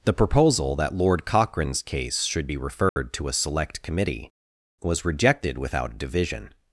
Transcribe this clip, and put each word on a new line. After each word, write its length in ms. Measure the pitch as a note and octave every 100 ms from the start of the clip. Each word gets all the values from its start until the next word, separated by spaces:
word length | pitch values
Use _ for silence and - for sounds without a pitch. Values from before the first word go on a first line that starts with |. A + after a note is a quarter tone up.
The 100 | -
proposal 600 | - G#2+ C3+ D#3+ B2 C2+ C#2+
that 180 | D2+
Lord 300 | F2+ F#2 F2+
Cochrane's 580 | - G#2+ A2+ - D2 C2+
case 400 | - - B1 -
should 240 | - E2+
be 120 | C#2 C#2
referred 540 | A#1+ - G2 C#2 B1
to 140 | - C#2+
a 60 |
Select 500 | - - D2+ D#2 -
Committee 480 | - E2+ G#2 A#1 - _ _ _ _ _
was 220 | F2 E2+
rejected 540 | F2 D2+ A#2+ C#3+ D2+ B1
without 420 | C2+ D2 A#1+ A1+
division. 540 | C2+ F2 F2 - G2+ _ _